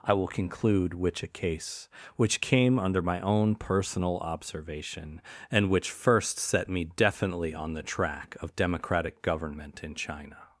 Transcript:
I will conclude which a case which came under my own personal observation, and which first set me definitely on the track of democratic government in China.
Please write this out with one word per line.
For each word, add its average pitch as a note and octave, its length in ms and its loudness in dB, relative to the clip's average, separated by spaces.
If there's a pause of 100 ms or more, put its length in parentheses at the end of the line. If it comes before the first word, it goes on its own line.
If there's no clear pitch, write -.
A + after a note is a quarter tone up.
I G#2 100 4
will F#2+ 140 2
conclude F#2 640 2
which F2+ 300 -2
a E2 40 -8
case - 600 -6 (260)
which - 260 2
came B2+ 380 4
under F#2+ 220 2
my F2 200 0
own G#2+ 340 4
personal F#2 640 0
observation, D#2+ 1040 -8 (280)
and G#2 200 4
which F#2 220 4
first - 480 2
set - 280 0
me F2+ 180 -2
definitely F2 680 0
on D#2+ 200 -6
the D#2 100 -6
track - 580 -4
of - 140 -10
democratic F2 680 0
government D2+ 600 -4
in D#2 120 -10
China. D2 520 -12 (120)